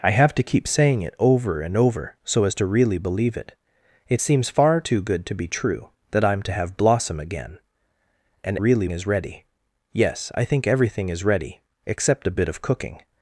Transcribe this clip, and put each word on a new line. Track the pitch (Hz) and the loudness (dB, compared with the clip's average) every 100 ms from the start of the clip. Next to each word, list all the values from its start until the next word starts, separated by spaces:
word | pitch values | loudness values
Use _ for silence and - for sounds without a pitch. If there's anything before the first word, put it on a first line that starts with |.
"I | 95 | 2
have | 101 147 | 4 2
to | - | 2
keep | - - - | 0 -2 0
saying | - 147 123 | 2 2 2
it | 82 - | -4 2
over | 123 127 120 78 | 4 4 0 -4
and | 80 98 | -2 2
over, | 123 113 - - | 2 0 -10 -12
so | - 117 | -2 0
as | 101 | 0
to | - | 0
really | 95 107 120 90 | 0 2 2 0
believe | 90 95 120 - | -2 -2 -2 -4
it. | - _ _ _ _ _ _ | -14 _ _ _ _ _ _
It | 123 | -2
seems | - 143 123 | 2 0 2
far | - 147 165 | 2 4 2
too | - 113 | 0 -2
good | 98 90 90 | 0 -4 -4
to | 90 | -8
be | 87 | -6
true | - 120 85 - _ _ | -4 -2 -4 -8 _ _
that | 107 | 0
I'm | 104 101 | 2 0
to | 98 | -4
have | 92 87 92 | -4 -6 2
Blossom | 107 120 - 80 | 4 4 0 -8
again. | 80 78 58 - _ _ _ _ _ _ _ _ | -8 -10 -12 -18 _ _ _ _ _ _ _ _
And | - | -6
really | 98 110 120 90 | 0 2 2 0
is | 85 | -4
ready. | 95 101 78 - _ _ _ _ _ | -2 -2 -4 -14 _ _ _ _ _
Yes, | 107 98 - - | 0 0 0 -8
I | - | -4
think | 120 143 | -2 0
everything | 104 131 117 - 92 | 0 2 2 0 -6
is | 85 | -2
ready, | 101 98 76 - _ _ | 0 0 -2 -14 _ _
except | - - - 135 | -10 -2 0 0
a | - | -2
bit | 95 85 | -2 -2
of | 76 | -4
cooking. | - 131 - - _ _ | -4 -4 -6 -14 _ _